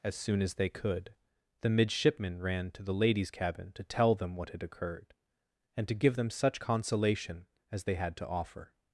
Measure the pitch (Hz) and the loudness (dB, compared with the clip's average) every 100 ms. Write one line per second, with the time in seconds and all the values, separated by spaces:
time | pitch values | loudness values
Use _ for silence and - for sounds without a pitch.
0 | 104 - - 101 98 - 95 - 107 87 | -4 -4 0 2 2 0 -2 0 -2 -2
1 | - - _ _ _ _ 117 110 110 - | -6 -20 _ _ _ _ 2 4 4 6
2 | 156 - 95 87 92 92 90 - 98 95 | 4 4 -6 -2 -2 0 -2 -6 -4 2
3 | 113 104 90 - - - 92 - 101 - | 4 4 0 -2 -4 -4 -12 -14 -8 2
4 | 113 107 90 87 87 85 87 - 87 85 | 4 4 -2 -6 -8 -8 -10 -6 -8 -8
5 | - _ _ _ _ _ _ - 107 107 | -16 _ _ _ _ _ _ -6 -4 2
6 | 139 123 117 - 135 - - 113 - 110 | 2 4 -2 2 0 0 0 0 0 2
7 | 107 107 - 85 - _ _ 101 - 87 | 4 2 -4 -12 -16 _ _ -6 -2 -2
8 | 87 82 - 90 - - - _ _ | -2 -4 -4 -4 -4 -10 -18 _ _